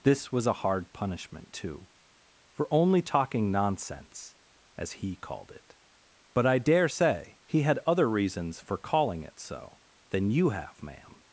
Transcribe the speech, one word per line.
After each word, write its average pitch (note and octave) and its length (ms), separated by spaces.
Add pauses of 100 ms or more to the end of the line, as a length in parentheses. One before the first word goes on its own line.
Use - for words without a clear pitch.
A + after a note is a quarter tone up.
This C#3 280
was A#2+ 160
a A2+ 140
hard F#2+ 320
punishment F2 600
too, E2+ 380 (640)
for - 180
only F3 320
talking A#2+ 480
nonsense, G2 880 (400)
as - 260
he F#2+ 140
called - 340
it, - 240 (600)
but B2 120
I C3 120
dare D#3+ 300
say C#3 600
he D#3 160
had D3 240
other E3 240
reasons F#2 500
for - 160
calling G#2+ 480
it - 160
so, - 380 (320)
than G2 200
you E3+ 200
have, D2+ 340
ma'am." - 380 (120)